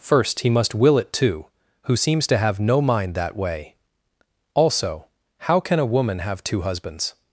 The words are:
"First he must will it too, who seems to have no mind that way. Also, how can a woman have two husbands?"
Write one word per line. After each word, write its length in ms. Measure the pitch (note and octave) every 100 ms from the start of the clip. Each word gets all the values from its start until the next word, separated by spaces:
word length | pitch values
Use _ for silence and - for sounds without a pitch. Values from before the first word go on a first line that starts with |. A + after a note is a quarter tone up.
"First 400 | - C#3+ A2+ -
he 80 | B2
must 260 | A#2 A2+
will 220 | G#2+ C#3 C#3
it 160 | -
too, 320 | - B2+ D#2+ - _ _ _
who 120 | -
seems 320 | A#2+ - D#3+ -
to 100 | A#2
have 220 | A2 G2
no 220 | G#2+ C3+
mind 320 | C#3 A2+ F#2+
that 200 | F2 E2+
way. 400 | G#2 F#2 D#2+ D2 _ _ _ _ _ _ _ _
Also, 540 | - D#3 - F#2 D#2+ - _ _ _
how 200 | - F3+
can 180 | - E3
a 80 |
woman 340 | C3 B2+ B2 F#2
have 240 | F#2+ F#2+
two 180 | - G#2
husbands?" 540 | F2+ F2+ F2 D#2+ - _ _